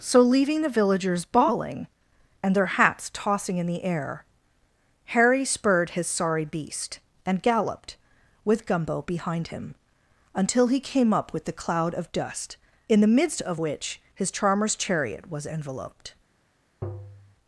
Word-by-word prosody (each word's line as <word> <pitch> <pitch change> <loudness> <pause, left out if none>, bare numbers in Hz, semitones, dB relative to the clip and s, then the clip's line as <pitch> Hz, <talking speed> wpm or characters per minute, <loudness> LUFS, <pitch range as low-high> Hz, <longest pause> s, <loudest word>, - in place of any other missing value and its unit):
So, 250 - +7
leaving 275 +5 +4
the 315 - 0
villagers 195 - +1
bawling, 245 - +2 0.6
and 195 0 +1
their 195 -2 +2
hats 230 -2 +4
tossing 200 -2 -2
in 175 -1 -2
the 175 0 -5
air, 165 -7 -4 0.8
Harry 245 +3 +5
spurred 190 -9 +2
his 175 -2 -3
sorry 160 -3 0
beast, 155 -1 -7 0.3
and 185 -1 -2
galloped, 230 -3 0 0.5
with 225 +1 +1
Gumbo 165 -8 -2
behind 170 -1 -5
him, - - -12 0.6
until 245 +6 +3
he 270 +2 +2
came 245 -4 +2
up - - -1
with 160 -1 -7
the 170 - -6
cloud 170 0 -2
of 175 -2 -7
dust - - -6 0.3
in 220 -3 +6
the 210 - +6
midst 300 +9 +3
of 175 -2 -5
which 160 -3 -5
his 195 -3 -3
charmer's 205 +1 +2
chariot 175 -1 -3
was 150 0 -8
enveloped. 150 -4 -10
190 Hz, 145 wpm, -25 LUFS, 170-230 Hz, 0.8 s, So